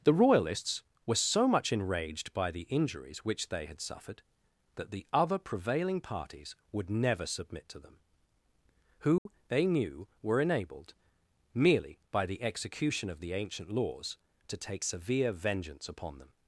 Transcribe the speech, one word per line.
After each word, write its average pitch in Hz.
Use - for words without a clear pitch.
The 151
royalists 165
were 113
so 226
much 214
enraged 90
by 92
the 85
injuries 95
which -
they 80
had 76
suffered, -
that -
the 98
other 165
prevailing 156
parties 73
would 101
never 110
submit -
to -
them, -
who, 165
they 139
knew, 101
were 113
enabled, 101
merely 117
by 101
the 95
execution 117
of 82
the 85
ancient 95
laws, 95
to 101
take -
severe 117
vengeance 87
upon 76
them. 67